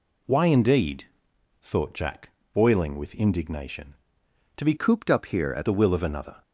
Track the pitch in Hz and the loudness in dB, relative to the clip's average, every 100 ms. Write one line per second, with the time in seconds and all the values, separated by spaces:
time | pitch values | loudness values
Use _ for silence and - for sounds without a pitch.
0 | _ _ - 131 170 135 110 139 78 67 | _ _ -2 2 4 4 4 2 0 -6
1 | - _ _ _ _ _ - 92 73 - | -16 _ _ _ _ _ -4 -4 -4 -6
2 | 76 - - _ _ 101 117 101 78 71 | -8 -8 -20 _ _ 2 4 4 0 -6
3 | 73 90 107 87 78 78 67 - 71 - | -10 -2 0 0 -4 -10 -10 -14 -16 -20
4 | _ _ _ _ _ - 147 147 - 226 | _ _ _ _ _ -4 -2 0 0 0
5 | - 131 - 98 71 64 92 98 107 87 | 0 -2 0 -4 -2 -4 -4 2 2 2
6 | 85 71 - - _ | -2 -6 -12 -20 _